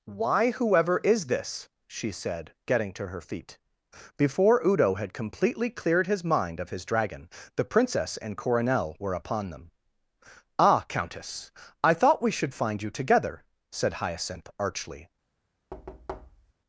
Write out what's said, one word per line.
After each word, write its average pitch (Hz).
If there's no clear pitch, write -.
"Why, 127
whoever 180
is 196
this?" -
she -
said, 85
getting 110
to 98
her 90
feet. -
Before 190
Udo 143
had 98
completely 190
cleared 170
his 190
mind 101
of 90
his 95
dragon, 104
the 123
Princess -
and 107
Coronel 120
were 98
upon 98
them. 78
"Ah, 170
Countess, -
I 160
thought 254
we 233
should 143
find 107
you 104
together," 127
said -
Hyacinth 90
archly. 85